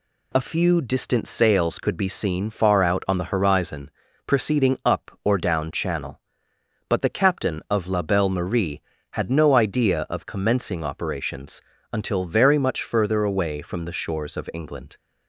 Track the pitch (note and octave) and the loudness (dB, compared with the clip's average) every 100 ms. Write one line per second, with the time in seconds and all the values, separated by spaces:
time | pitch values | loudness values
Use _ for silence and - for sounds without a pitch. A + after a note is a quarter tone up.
0 | _ _ _ C3 - D#3+ F3 F3 B2 B2+ | _ _ _ -4 -2 0 2 2 0 -2
1 | - A#2+ - - A2+ G2 E2+ - - E2+ | 0 0 0 2 4 4 2 -2 -4 -2
2 | F#2+ - G2+ F2+ G#2+ - A2 G2+ F2+ F2+ | -4 -2 -2 -2 -4 0 4 4 4 0
3 | - F#2+ E2+ F#2+ G2 F#2+ F2+ D2 C2+ _ | 0 -2 0 0 2 2 0 -6 -10 _
4 | _ _ - C#3 - D3+ C3 B2+ B2 A2 | _ _ -2 0 2 2 2 2 0 0
5 | - - G#2 G2 F2 D#2+ D#2+ - F#2+ E2 | -2 -4 0 0 2 0 -2 -4 -4 -4
6 | C#2+ - _ _ _ _ _ _ _ A#2+ | -6 -14 _ _ _ _ _ _ _ 0
7 | C3 - F#3+ F3 F#2 D#2 - G2+ F2 F#2 | 0 2 0 2 -2 -2 -2 -2 0 -4
8 | D#2+ G2+ G2 F#2 F2+ A#2 E2+ C#2+ _ _ | 2 2 2 0 0 0 -2 -6 _ _
9 | _ - F#2+ C#3 D3+ C3 G#2+ B2 A2+ D#2+ | _ -6 0 4 6 4 2 2 2 0
10 | - F2 - G2+ G2+ B2 - E2+ D2+ C#2+ | -2 -6 -6 -2 0 0 -2 -4 -4 -4
11 | E2 C#2+ - C2+ C#2 - _ _ _ A2 | -4 -4 -6 -8 -10 -12 _ _ _ -6
12 | - G2+ F2+ G2 C3 D3 C3 - - A#2 | -2 -2 0 4 4 4 0 -4 -2 0
13 | G#2 G#2+ G#2 F#2+ E2 D2+ - F2+ E2 E2+ | 2 0 0 0 -2 -4 -6 -6 -6 -6
14 | - D#2+ D2+ D#2+ D2+ D#2+ D2+ C#2+ C#2 - | -4 -4 -4 -6 -6 -8 -8 -10 -12 -20
15 | _ _ | _ _